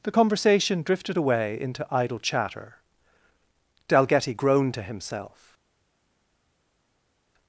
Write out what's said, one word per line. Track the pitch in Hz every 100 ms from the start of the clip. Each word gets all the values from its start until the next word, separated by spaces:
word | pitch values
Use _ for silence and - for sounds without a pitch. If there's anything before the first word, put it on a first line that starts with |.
The | -
conversation | 226 220 202 220 202 - 185
drifted | 156 185 - 175
away | 139 117 107 107
into | 131 123 -
idle | 131 120 117
chatter. | - 131 101 - - - _ _ _ _ _ _ _ _ _ _ -
Dalgetty | 139 135 143 -
groaned | 107 139 139 135
to | 117
himself. | 98 107 - 107 - _ _ _ _ _ _ _ _ _ _ _ _ _ _ _ _ _ _ _ _ _